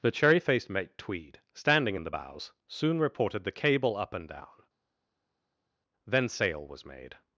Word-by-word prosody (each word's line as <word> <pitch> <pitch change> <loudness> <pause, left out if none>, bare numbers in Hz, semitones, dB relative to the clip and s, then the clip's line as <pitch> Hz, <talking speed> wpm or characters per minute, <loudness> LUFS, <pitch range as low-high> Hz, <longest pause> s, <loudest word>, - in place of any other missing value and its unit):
The 120 - +2
cherry 150 +7 +6
faced 135 -10 0
mate, 95 -3 -5
Tweed, 85 -9 -10
standing 145 -9 +3
in 95 -4 -6
the 80 - -9
bows, - - -10
soon 160 +2 -1
reported 125 -9 -1
the - - -3
cable 140 -6 +2
up 105 - -5
and 85 -3 -8
down; - - -15 1.6
then 130 -1 +2
sail 75 -7 -2
was - - -17
made. 65 -2 -17
110 Hz, 165 wpm, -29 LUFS, -, 1.6 s, cherry